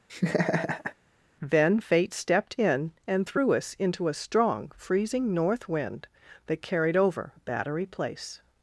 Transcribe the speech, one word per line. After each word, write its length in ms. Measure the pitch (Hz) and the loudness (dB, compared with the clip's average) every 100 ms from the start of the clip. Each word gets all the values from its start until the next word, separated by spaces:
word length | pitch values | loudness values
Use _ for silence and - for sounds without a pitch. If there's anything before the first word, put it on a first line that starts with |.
| _ - 175 - - 170 - - - _ _ _ _ _ | _ -2 0 2 0 0 -2 -6 -10 _ _ _ _ _
Then 380 | 143 156 156 220 | 2 4 4 2
fate 380 | - 170 185 | 2 2 2
stepped 440 | - - 180 - - | -4 0 0 0 0
in 340 | 202 135 160 _ - | 2 2 -2 _ -2
and 200 | 190 | -2
threw 300 | 190 277 269 | 0 2 2
us 200 | 127 - - | 2 0 -2
into 280 | 196 180 170 | -2 0 -4
a 60 | |
strong 560 | 143 - 220 226 107 143 - | -4 0 2 2 0 -6 -16
freezing 580 | - 190 214 254 254 | -2 0 0 -2 0
north 340 | 175 165 240 - | 0 0 0 -2
wind 380 | 160 120 123 - _ - - - | -4 -4 -8 -14 _ -20 -20 -6
that 160 | 160 | -6
carried 340 | - 175 160 175 | -2 0 2 4
over 360 | 190 123 - - | 2 0 -10 -12
Battery 420 | - 117 139 156 190 | -6 -4 -2 -4 -6
Place. 540 | - 131 - - - _ _ | -4 -6 -6 -14 -16 _ _